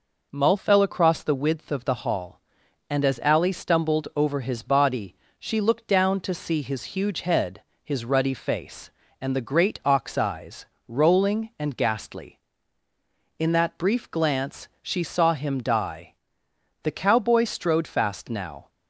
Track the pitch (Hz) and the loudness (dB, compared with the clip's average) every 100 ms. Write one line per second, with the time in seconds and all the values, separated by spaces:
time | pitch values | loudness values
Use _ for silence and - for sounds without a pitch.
0 | _ _ _ 143 143 196 - 202 196 - | _ _ _ 0 2 2 4 4 4 4
1 | 165 160 - 139 147 160 - 139 123 123 | 2 2 -2 0 0 -2 -4 -4 -2 -2
2 | 131 101 87 - _ _ _ _ _ 147 | -2 -4 -6 -18 _ _ _ _ _ 0
3 | 139 131 147 156 180 185 - 165 160 156 | 0 2 2 4 2 -2 0 0 2 -2
4 | 156 147 151 139 123 120 - 139 143 120 | -2 -2 0 0 -4 -6 0 2 2 0
5 | 98 _ _ _ - 220 208 220 - 190 | -8 _ _ _ -4 0 0 0 0 2
6 | 190 190 190 175 - 160 127 135 - 185 | 2 0 -4 -8 -2 -4 -2 -6 -6 -4
7 | 202 185 175 156 92 95 _ _ - 135 | -4 -4 0 0 0 -8 _ _ -6 -6
8 | 117 135 135 131 - 104 71 - - _ | 0 0 0 -2 -4 -4 -6 -18 -20 _
9 | _ _ 131 131 117 147 180 - 143 135 | _ _ -4 -4 0 0 0 0 2 2
10 | - - 107 82 85 - - _ - 120 | 0 -2 -2 -4 -12 -18 -20 _ -8 2
11 | 156 180 196 214 226 _ 147 123 117 107 | 4 4 2 -2 -6 _ -6 0 -2 -2
12 | - 95 69 _ _ _ _ _ _ _ | -8 -14 -14 _ _ _ _ _ _ _
13 | _ _ _ _ 160 165 165 _ 185 233 | _ _ _ _ 0 2 0 _ 0 0
14 | - 165 156 135 139 - - _ - 180 | -4 0 0 0 -4 -8 -20 _ -6 -4
15 | 165 - 165 151 143 135 123 113 92 82 | -2 2 2 2 -2 -4 0 0 0 -8
16 | 90 _ _ _ _ _ _ _ 156 - | -16 _ _ _ _ _ _ _ -6 -2
17 | 196 233 214 233 233 - 175 160 156 - | 2 2 4 2 2 -2 0 0 0 -2
18 | 107 98 - 110 87 73 - _ | -2 -4 -8 -6 -6 -10 -18 _